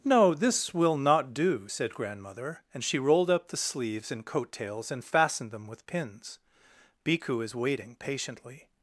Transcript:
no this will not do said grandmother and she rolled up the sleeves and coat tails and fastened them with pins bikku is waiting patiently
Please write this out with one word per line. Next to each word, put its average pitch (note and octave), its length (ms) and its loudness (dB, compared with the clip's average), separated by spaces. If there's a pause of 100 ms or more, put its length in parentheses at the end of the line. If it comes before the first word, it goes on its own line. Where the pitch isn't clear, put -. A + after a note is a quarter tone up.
no A3 340 6
this A3+ 360 0
will E3 240 4
not C#3 360 4
do C3 360 0
said A2+ 260 -4
grandmother G#2 680 -8 (120)
and C3 120 -8
she D3+ 140 0
rolled D#3+ 300 4
up F3 200 2
the E3 80 -8
sleeves A2 540 -4
and A2 140 -8
coat - 280 -4
tails G#2+ 380 -8
and B2+ 120 -8
fastened D3+ 480 0
them G#2+ 160 -12
with A2 200 -16
pins A#2 520 -8 (680)
bikku C#3+ 380 0
is A2 120 -8
waiting A#2+ 420 -4
patiently C3 720 -10 (140)